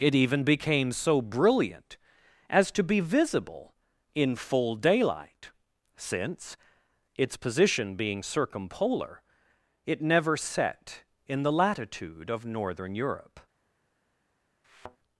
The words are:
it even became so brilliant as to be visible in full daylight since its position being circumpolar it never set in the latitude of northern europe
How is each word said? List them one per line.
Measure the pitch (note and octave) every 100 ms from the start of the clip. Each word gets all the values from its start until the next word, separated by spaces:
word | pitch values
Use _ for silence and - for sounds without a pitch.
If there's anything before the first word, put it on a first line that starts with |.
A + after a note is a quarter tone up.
it | D3
even | C3+ B2+ C#3+
became | C3+ D3 - C#3+ C3
so | A#2+ E3+ D3
brilliant | A2 A2+ G3 B3+ A2 F2 _ - _ _ _ _ _
as | F#3 F#3+
to | -
be | E3+ G#3
visible | E3 B3+ - C3+ E2+ D#2+ C2+ _ _ _ _
in | D3+ C3+ B2
full | - C3 A#2 A2
daylight | D3+ A3 A#3 D2+ D2+ _ - _ _ _ _ -
since | - F#2+ G#2+ - - - _ _ _ _ _ -
its | C3
position | - C3 A2+ G3 - G2+ F#2+
being | G#2+ G2+
circumpolar | - D#3 C3 G#2+ F#2 - A3 B3 C#2+ - _ _ _ _ _ _
it | - D3+
never | D#3 E3 D#3 D#3
set | - - A#2+ - - - _ _ -
in | C#3
the | C#3+
latitude | D#3 F#3+ G3 A2 - E2+ D#2+ D#2
of | A#2
northern | A#2 A2 G2 F2 F#2+
europe | G2+ C3+ F#2+ - - _ _ _ _ _ _ _ _ _ _ _ _ _ - - _ _